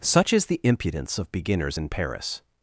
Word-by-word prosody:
Such 175 +6 +6
is 215 -4 +5
the 170 -3 -1
impudence 115 -10 0
of - - -6
beginners 85 -8 -1
in 80 -2 -4
Paris. - - -4
110 Hz, 185 wpm, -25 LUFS, -, -, Such